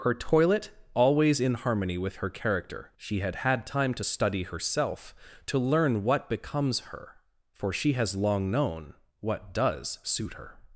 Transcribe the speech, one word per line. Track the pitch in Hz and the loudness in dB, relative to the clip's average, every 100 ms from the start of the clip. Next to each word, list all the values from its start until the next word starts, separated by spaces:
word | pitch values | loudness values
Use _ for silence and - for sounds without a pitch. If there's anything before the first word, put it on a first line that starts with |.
Her | 135 | 0
toilet | 120 - 160 165 208 - - - | 0 2 4 6 2 -2 -18 -4
always | 117 127 147 156 143 | 4 4 6 4 4
in | 127 | 2
harmony | 120 127 107 92 90 | 0 0 0 0 -2
with | 95 - | -4 -4
her | 98 | -6
character; | - 113 95 - - - _ | -4 -2 -2 -2 -12 -14 _
she | - 101 | -4 -2
had | 95 | -2
had | 85 131 127 - | -2 0 -2 -2
time | 139 135 | -2 -2
to | 120 | -2
study | 98 - 104 95 | -6 0 0 0
herself, | 87 82 - - 127 78 - - - - - | -4 -6 -4 -2 -2 -4 -12 -20 -20 -16 -2
to | 135 | 0
learn | 127 156 156 110 | 2 4 4 2
what | 101 139 - | 2 0 0
becomes | 110 - 147 143 117 - | -6 -4 -2 0 -2 -6
her, | - - - _ _ _ | -16 -16 -20 _ _ _
for | _ 101 | _ -4
she | 92 147 | 0 0
has | 127 107 | 2 0
long | 98 104 101 95 | 0 2 2 2
known | 117 127 80 73 - _ _ | 0 0 -2 -12 -20 _ _
what | 107 104 95 | -4 -4 -4
does | 101 127 73 - - | 0 0 -2 -8 -10
suit | - - 107 | -6 -6 -6
her. | - - - - | -10 -16 -20 -20